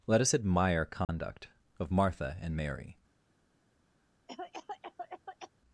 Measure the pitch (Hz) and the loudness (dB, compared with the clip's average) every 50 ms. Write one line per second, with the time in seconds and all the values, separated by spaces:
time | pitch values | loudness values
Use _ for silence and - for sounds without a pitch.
0 | _ - 110 113 131 - - 135 104 95 90 87 92 92 87 82 78 - - - | _ 4 4 6 6 4 2 2 2 4 4 4 6 4 4 2 0 -2 -2 -4
1 | 92 85 82 80 - 50 - - - - _ _ _ _ _ _ 90 - 95 92 | -4 -2 -2 -4 -4 -8 -10 -12 -18 -20 _ _ _ _ _ _ -4 0 2 4
2 | 98 95 - - 73 67 76 92 - 85 80 78 76 73 67 - - - - _ | 4 2 0 -2 -6 -6 -6 -6 -6 -4 -4 -2 -2 -4 -4 -8 -10 -14 -18 _
3 | _ _ _ _ _ _ _ _ _ _ _ _ _ _ _ _ _ _ _ _ | _ _ _ _ _ _ _ _ _ _ _ _ _ _ _ _ _ _ _ _
4 | _ _ _ _ _ - 254 - 349 - - 370 - - 381 _ - 339 _ - | _ _ _ _ _ -18 -14 -14 -14 -12 -14 -14 -12 -12 -14 _ -14 -18 _ -14
5 | 349 _ 370 - _ - - _ 381 - _ _ _ _ | -14 _ -14 -16 _ -18 -16 _ -20 -20 _ _ _ _